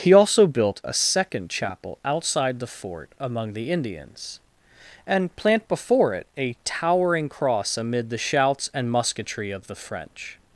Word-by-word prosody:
He 185 0 +8
also 205 +1 +9
built 115 - 0
a - - -6
second 190 - +2
chapel - - -6
outside 135 -4 0
the 125 - -6
fort 85 -9 -12
among 115 -5 -5
the 110 +7 -7
Indians, 105 - -6 0.7
and 185 -3 0
"plant 220 +1 +2
before 245 +1 +2
it - - -8
a 130 -4 -3
towering 170 -2 +1
cross 125 -10 -1
amid 115 0 -3
the 120 - -5
shouts 135 +3 +1
and 130 -4 -3
musketry 110 -3 -2
of 95 -1 -10
the - - -11
French." - - -12
130 Hz, 155 wpm, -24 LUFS, 115-175 Hz, 0.7 s, also